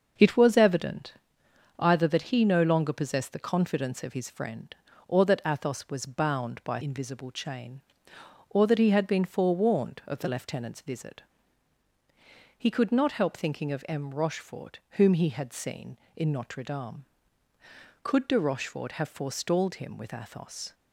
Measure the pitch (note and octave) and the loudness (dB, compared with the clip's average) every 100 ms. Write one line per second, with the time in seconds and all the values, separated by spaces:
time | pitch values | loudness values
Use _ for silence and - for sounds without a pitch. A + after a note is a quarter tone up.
0 | _ _ G#3 - A#3+ A#3 G#3+ F3 - - | _ _ 6 8 6 8 6 4 -2 -8
1 | - - _ _ _ _ _ - E3+ E3+ | -14 -20 _ _ _ _ _ 0 2 4
2 | D#3+ D#3+ - B3 G#3+ F3 E3 D#3+ D3+ - | 4 0 0 2 4 4 4 4 2 -2
3 | D3 C3+ - - - F3 F3 D3 C3 B2 | -2 -2 -4 -10 -4 -2 0 -2 -4 -6
4 | - C3+ - - - A2+ C#3+ - _ - | -8 -8 -10 -10 -10 -10 -16 -20 _ -20
5 | - F3+ F#3+ G3 D#3+ D3 D3+ B2+ - C#3 | 0 2 4 2 2 -2 -2 -6 -8 -10
6 | C3+ B2+ D#3 C#3 A#2+ A#2+ - A#2 C#3+ C3 | -8 -2 0 0 -4 -8 -6 -6 -6 -8
7 | B2+ C3 B2+ - - C3 A#2+ C3+ _ _ | -8 -10 -12 -10 -10 -10 -12 -18 _ _
8 | _ - - - _ G3+ G#3 A3+ A3+ G3+ | _ -20 -20 -20 _ 2 4 6 6 4
9 | G3 F#3+ F#3 - F3+ F3 A3 F3+ A#2 - | 2 0 0 2 2 2 2 2 -2 -10
10 | - C#3+ - B2 - C3 A#2 - - B2 | -10 -6 -4 -4 -6 -8 -8 -12 -10 -10
11 | - - _ _ _ _ _ _ _ _ | -12 -20 _ _ _ _ _ _ _ _
12 | _ _ - - _ _ A#3 - G#3+ A#3+ | _ _ -20 -20 _ _ -2 0 2 2
13 | C#4+ - F3+ - D#3+ C#3+ D3 C#3 - D3+ | 0 0 -2 0 -6 -4 -6 -6 -6 -8
14 | C#3+ C3+ D#3+ - - - - - _ - | -6 -4 -4 -4 -14 -14 -14 -18 _ 4
15 | G3 F3 E3 C#3+ C3 - - - A#2+ B2+ | 6 6 2 -2 -10 -8 -10 -10 -14 -18
16 | _ - D#3+ C#3 A2+ - B2+ C#3+ A#2+ C3+ | _ -4 -2 -2 -6 -12 -8 -8 -8 -14
17 | - _ _ _ _ _ - - - _ | -20 _ _ _ _ _ -20 -20 -20 _
18 | - C4+ C4 B3 D3+ C3+ - C3 B2 - | -2 -2 2 0 0 -2 -8 -8 -10 -6
19 | D3+ - C3+ - - F3 F#3+ - A#2+ G#2 | -8 -6 -8 -6 0 0 0 -4 -14 -12
20 | A2 A2+ G#2+ - - - - _ _ | -12 -12 -12 -16 -16 -14 -14 _ _